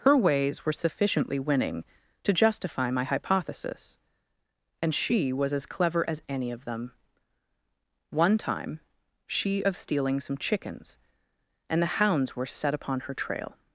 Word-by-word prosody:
Her 280 +2 +8
ways 140 - +3
were 155 - +2
sufficiently 165 -2 +1
winning 135 - 0 0.4
to 200 - +4
justify 185 - +3
my 125 0 +1
hypothesis, 150 +7 -2 0.8
and 160 -2 +1
she 160 - +2
was 140 +1 0
as 140 -1 -1
clever 170 -2 +1
as 155 -1 -3
any 130 -3 -2
of 120 +2 -9
them. 120 0 -6 1.2
One 175 +7 +5
time, - - -4 0.5
she 195 0 0
of 195 -1 +2
stealing 140 -5 0
some 140 0 -5
Chickens, 140 - -4 0.7
and 165 +1 +3
the 170 - 0
Hounds 180 -11 +3
were 125 +1 -2
set 145 +2 -1
upon 135 -2 -2
her 140 - -7
trail. - - -5
145 Hz, 145 wpm, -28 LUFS, 135-180 Hz, 1.2 s, Her